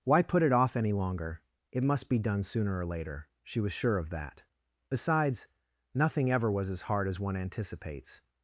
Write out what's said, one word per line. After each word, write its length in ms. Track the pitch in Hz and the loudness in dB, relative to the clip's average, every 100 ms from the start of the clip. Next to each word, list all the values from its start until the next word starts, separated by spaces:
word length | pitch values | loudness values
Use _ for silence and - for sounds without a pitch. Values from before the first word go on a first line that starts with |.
Why 200 | - 156 | 6 4
put 180 | 175 185 | 4 4
it 100 | 160 | 4
off 240 | 123 127 | 4 4
any 180 | 123 110 | 2 0
longer? 500 | 101 92 90 82 82 _ _ _ | 2 0 -2 -4 -8 _ _ _
It 120 | 127 | -2
must 260 | 135 143 - | 0 0 0
be 80 | 120 | 0
done 240 | 107 101 | 2 -2
sooner 360 | 98 117 104 92 | -2 0 0 -2
or 80 | |
later 420 | 87 85 80 71 - _ | -2 -4 -6 -10 -12 _
she 160 | - 120 | -6 -2
was 120 | 104 | -2
sure 260 | - 127 101 | 0 0 0
of 120 | 80 | -2
that. 340 | 80 71 - _ _ _ _ _ | -6 -8 -14 _ _ _ _ _
Besides, 580 | 131 - 156 147 120 - _ _ _ _ | -4 0 2 2 -2 -8 _ _ _ _
nothing 380 | 127 151 - 131 | 0 0 2 2
ever 200 | 127 113 | 2 2
was 200 | 98 95 | 0 -2
as 120 | 90 | -4
hard 240 | - 104 95 | -2 0 0
as 140 | 92 | -2
one 160 | 98 95 | -2 -2
anticipates. 880 | 92 - 101 82 85 71 - - _ _ | -4 -6 -6 -8 -10 -10 -12 -16 _ _